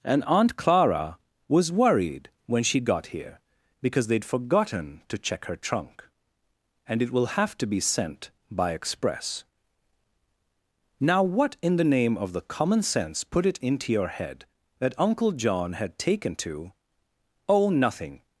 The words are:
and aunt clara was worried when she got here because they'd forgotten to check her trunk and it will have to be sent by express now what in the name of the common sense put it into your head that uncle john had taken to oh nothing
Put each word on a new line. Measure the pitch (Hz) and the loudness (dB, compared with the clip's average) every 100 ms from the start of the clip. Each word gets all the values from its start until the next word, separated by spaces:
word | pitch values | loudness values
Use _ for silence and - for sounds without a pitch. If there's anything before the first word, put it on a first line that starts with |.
and | 120 143 | 2 0
aunt | - 180 233 | 4 4 4
clara | - - 180 143 78 78 - _ _ _ | 2 4 6 4 2 -4 -10 _ _ _
was | 156 165 | 2 2
worried | 180 247 135 85 67 - _ - | 2 4 4 0 -4 -14 _ -2
when | 117 | 0
she | 117 135 | 2 0
got | 120 87 - | 0 -2 -2
here | 80 - - _ _ _ _ | -12 -12 -16 _ _ _ _
because | 127 135 113 | -2 0 0
they'd | 113 | 0
forgotten | - 127 123 190 214 98 76 71 _ | 0 -4 2 0 2 -4 -8 -14 _
to | 107 | -6
check | - 92 | -4 -6
her | - | -6
trunk | 85 - 110 69 - - _ _ _ _ _ _ _ - | -8 -4 -4 -6 -18 -20 _ _ _ _ _ _ _ -4
and | 113 | -2
it | 123 | 0
will | 123 120 - | 0 0 0
have | 208 - | -2 -2
to | 113 | -2
be | 98 | -2
sent | - - 85 67 - _ _ | -2 -2 -4 -8 -18 _ _
by | 92 90 | -2 -2
express | 80 - - 110 - - - - _ _ _ _ _ _ _ _ _ _ _ _ _ _ _ | -2 -8 -4 -4 -4 -10 -12 -14 _ _ _ _ _ _ _ _ _ _ _ _ _ _ _
now | 143 185 | 2 4
what | 190 190 285 - | 2 2 0 0
in | 170 175 | 0 4
the | 165 | 4
name | 135 117 107 | 4 2 0
of | 98 | -2
the | 87 | -4
common | - - 160 220 | -8 -2 2 2
sense | 196 120 80 76 | 2 -2 -2 -6
put | - 170 | -2 0
it | 185 185 | 0 -2
into | 123 135 - | -2 -2 0
your | 107 90 | 0 0
head | - 80 65 - _ _ _ | -4 -8 -10 -20 _ _ _
that | 131 - | -4 0
uncle | 196 226 226 | 0 2 0
john | 151 110 92 87 | 0 0 0 -2
had | 87 98 - | -4 -6 -4
taken | - - - 85 | -2 0 -2 -6
to | 87 76 87 _ _ _ _ _ _ _ - | -8 -8 -12 _ _ _ _ _ _ _ 2
oh | 202 202 | 2 4
nothing | 156 123 - 76 69 _ _ | 2 2 -2 -12 -12 _ _